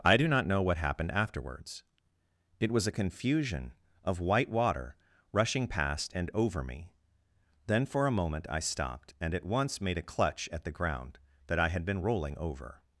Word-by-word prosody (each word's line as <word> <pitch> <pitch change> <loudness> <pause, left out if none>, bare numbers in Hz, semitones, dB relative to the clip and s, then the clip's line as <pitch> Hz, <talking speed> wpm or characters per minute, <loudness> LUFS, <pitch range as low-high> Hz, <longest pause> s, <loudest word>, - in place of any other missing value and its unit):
I - - +10
do 155 - +4
not 135 -4 +4
know 95 0 +3
what 90 -2 +3
happened 80 +2 -1
afterwards. 105 +2 -3 0.8
It 110 0 +2
was 115 -2 +3
a - - +1
confusion 100 - -1 0.3
of 95 -1 -1
white 90 +3 +4
water 110 - +1 0.4
rushing 120 +5 +3
past 75 -5 -1
and 90 -1 -3
over 110 - +1
me. 70 +8 -12 0.7
Then 110 +5 +4
for 140 0 +2
a 125 -6 +2
moment 80 -4 -2
I 80 - -1
stopped, 75 -5 -3
and 80 +2 -1
at 90 - -4
once 135 +7 0
made 90 -3 -1
a - - -9
clutch - - 0
at - - -8
the - - -4
ground 65 0 -4 0.3
that 85 +2 +1
I 85 0 +5
had 90 0 -3
been 100 0 -1
rolling 95 -9 -1
over. 75 -4 -8
90 Hz, 185 wpm, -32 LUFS, 80-115 Hz, 0.8 s, I